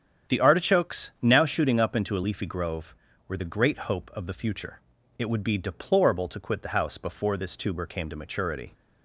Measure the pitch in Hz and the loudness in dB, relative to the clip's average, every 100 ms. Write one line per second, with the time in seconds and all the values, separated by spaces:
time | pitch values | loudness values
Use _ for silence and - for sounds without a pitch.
0 | _ _ _ 123 135 170 - 185 170 - | _ _ _ 4 6 4 4 2 2 -4
1 | - _ 120 127 156 - 143 117 110 117 | -4 _ 6 6 6 2 2 4 2 0
2 | 98 95 98 104 92 92 85 80 - - | -2 -2 -2 -4 -6 -4 -4 -4 -10 -20
3 | _ _ - 92 87 101 131 139 - 92 | _ _ -10 -6 -6 0 0 0 -4 -4
4 | - - 90 92 113 98 - - _ _ | -4 -10 -8 -4 -4 -4 -10 -14 _ _
5 | _ - 113 113 101 104 92 - - 196 | _ -8 -2 -2 0 0 -2 -8 0 4
6 | 160 90 90 104 - 107 - 104 78 - | 4 2 -4 -6 -6 -6 -2 -2 -2 -4
7 | 87 - 104 98 92 - 104 85 85 - | -8 -4 -2 -2 -4 -4 -4 -4 -6 -6
8 | 80 80 76 - 92 69 58 _ _ _ | -8 -8 -8 -4 -4 -4 -10 _ _ _